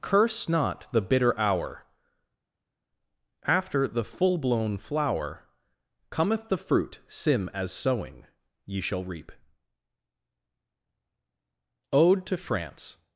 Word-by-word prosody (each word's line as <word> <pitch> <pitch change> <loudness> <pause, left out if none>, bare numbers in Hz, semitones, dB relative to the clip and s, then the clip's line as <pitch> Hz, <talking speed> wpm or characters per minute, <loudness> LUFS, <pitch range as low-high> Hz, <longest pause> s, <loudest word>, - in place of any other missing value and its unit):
Curse 220 0 +3
not 165 -2 0
the 115 -3 +3
bitter 120 +5 +3
hour! 100 -5 0 1.6
After 175 -7 +2
the 120 -1 -2
full 180 - +1
blown 115 -8 0
flower 145 +6 -3 0.6
Cometh 220 +6 0
the 190 - +2
fruit; - - -1
sim 95 -2 +1
as 95 -2 -3
sowing 120 +5 -2 0.4
ye 100 -1 -5
shall 90 0 -3
reap. 85 -4 -10 2.6
ODE 180 +6 +6
TO 185 - -1
FRANCE. 95 - -5
130 Hz, 100 wpm, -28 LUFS, -, 2.6 s, ODE